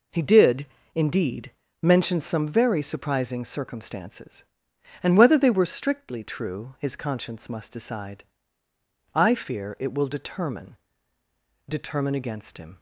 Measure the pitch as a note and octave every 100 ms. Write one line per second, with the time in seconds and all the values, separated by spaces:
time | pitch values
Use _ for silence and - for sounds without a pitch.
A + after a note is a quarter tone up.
0 | _ E3+ C3+ A3 D#3 B2+ C#3+ _ _ E3
1 | D#3 F3 D3+ B2+ - _ _ _ E3 F3+
2 | - F3 - D#3+ D3+ F#3 B3 E3+ C#3+ D3
3 | D3 C3+ B2+ B2 A#2+ - C3 A#2 - G#2
4 | F2 - - - _ _ _ _ - -
5 | F3+ F3+ B3 D4+ C4 F#3 F3+ - - C#4
6 | - A#2+ G#2+ - G#2+ F#2 B2 C3 C#3+ -
7 | D3 B2+ - A#2 - A2+ - A#2+ - A2
8 | G2 G2+ _ _ _ _ _ _ _ _
9 | _ D3+ F#3+ A#3+ - A2 G2 - B2+ C3+
10 | C#3 C#3 - - E3 G2+ F#2+ - _ _
11 | _ _ _ _ _ _ - D3+ - D3
12 | C#3 C#3 A#2+ G#2+ - - D#2+ F#2